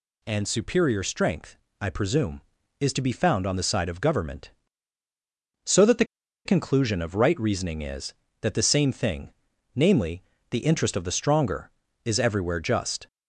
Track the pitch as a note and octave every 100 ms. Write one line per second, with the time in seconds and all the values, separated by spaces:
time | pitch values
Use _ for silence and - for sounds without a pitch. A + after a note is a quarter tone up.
0 | _ _ - G#2 G2+ A#2 - F3+ D#3+ G#2
1 | F2+ - F#3 E2+ - - _ _ G2+ -
2 | G2 C#3 G#2+ C#2+ _ _ _ _ C#3 -
3 | C3 - F3+ A2 F#2+ F#2 - G2+ F2 E2+
4 | D3 C3+ D#2 C#2+ - _ _ _ _ _
5 | _ _ _ _ _ _ - - G#3+ B3
6 | - _ _ _ - F#3 - C3+ B2 F#2+
7 | E2 G2 A#2 F2 A2 F#2+ F2+ D#2 C#2+ C2+
8 | - _ _ _ A2+ A2+ - D3 C#3+ -
9 | A#2 D2 - _ _ _ _ - E3+ E3+
10 | E2 F2+ _ _ _ A#2+ C#3+ D#3+ A#2 -
11 | F2 - - D3+ A#2+ D2 - _ _ _
12 | A#2 A2 A#2+ G#2 F2 E2+ D#2+ A2+ - -
13 | - _